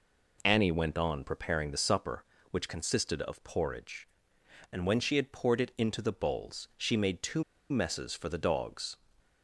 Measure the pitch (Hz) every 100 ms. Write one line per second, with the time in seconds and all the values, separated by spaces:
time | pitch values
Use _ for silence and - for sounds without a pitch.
0 | _ _ _ _ 98 107 95 82 80 85
1 | 82 73 - 80 - 80 76 71 - 98
2 | - 58 _ _ _ 92 - - - 117
3 | - 78 - - - 95 76 58 - -
4 | - _ _ _ _ - - 92 90 117
5 | - 143 135 - 123 117 123 - 113 110
6 | 113 104 73 60 53 - - _ - 113
7 | 98 90 - 156 160 _ _ 127 85 -
8 | 64 - 85 82 90 71 58 - - -
9 | _ _ _ _